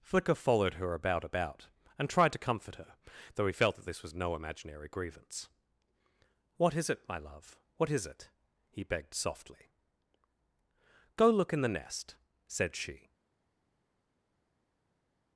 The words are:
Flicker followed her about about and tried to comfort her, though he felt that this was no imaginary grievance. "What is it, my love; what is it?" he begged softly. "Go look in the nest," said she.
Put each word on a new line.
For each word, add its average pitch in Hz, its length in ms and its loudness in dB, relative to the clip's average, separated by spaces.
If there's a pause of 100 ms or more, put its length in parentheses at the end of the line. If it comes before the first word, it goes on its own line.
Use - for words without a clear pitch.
Flicker 180 340 2
followed 101 400 4
her 87 180 -2
about 85 300 0
about 78 440 -4 (320)
and 143 100 0
tried 170 240 6
to - 60 -8
comfort - 360 -4
her, - 180 -16 (420)
though 104 100 0
he 95 80 2
felt 107 220 4
that - 100 -18
this - 160 -8
was 80 120 -14
no 87 220 -2
imaginary 78 520 -10
grievance. - 640 -8 (1080)
"What 170 180 4
is 160 140 -2
it, - 180 -4
my 85 120 -6
love; 73 400 -18 (180)
what 160 140 0
is 117 160 0
it?" - 240 -18 (400)
he 98 120 -10
begged - 320 -6
softly. - 520 -8 (1500)
"Go 226 140 8
look 196 220 4
in 147 100 2
the 110 140 2
nest," - 400 -10 (300)
said - 300 -2
she. - 300 -10 (2250)